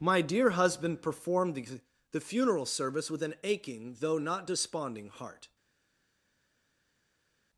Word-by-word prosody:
My 185 0 +6
dear 230 +10 +5
husband 180 -4 +2
performed 170 +3 0
the 130 -2 -9 0.3
the 155 - -3
funeral 230 - +2
service 145 +6 -1
with 155 0 -4
an 160 0 -3
aching, 125 - -4
though 155 +1 +1
not 175 +5 -2
desponding 135 - -3
heart. - - -15
160 Hz, 120 wpm, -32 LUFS, 135-180 Hz, 0.3 s, My